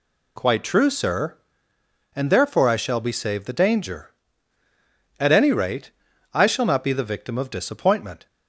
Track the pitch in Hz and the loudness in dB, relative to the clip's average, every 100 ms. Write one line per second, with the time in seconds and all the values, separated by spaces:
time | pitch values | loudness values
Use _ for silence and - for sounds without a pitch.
0 | _ _ _ - 127 110 - 190 285 - | _ _ _ -2 0 0 0 2 2 0
1 | 95 90 160 _ _ _ _ _ _ _ | -2 -2 -6 _ _ _ _ _ _ _
2 | _ 143 139 202 285 175 127 117 - 120 | _ -6 2 2 4 4 2 2 -2 -4
3 | 117 - 110 101 98 123 196 226 143 80 | -4 -4 -4 -4 -6 -2 0 0 -4 -12
4 | - _ _ _ _ _ _ _ _ _ | -14 _ _ _ _ _ _ _ _ _
5 | _ _ 143 165 294 143 92 123 - _ | _ _ 2 4 4 2 -2 -4 -12 _
6 | _ _ _ 143 208 - 226 135 139 131 | _ _ _ 0 2 2 0 0 0 -2
7 | 110 104 - 117 131 95 - 107 185 202 | -4 -6 -6 -6 -6 -8 -10 -2 0 0
8 | 107 85 - _ | -6 -16 -20 _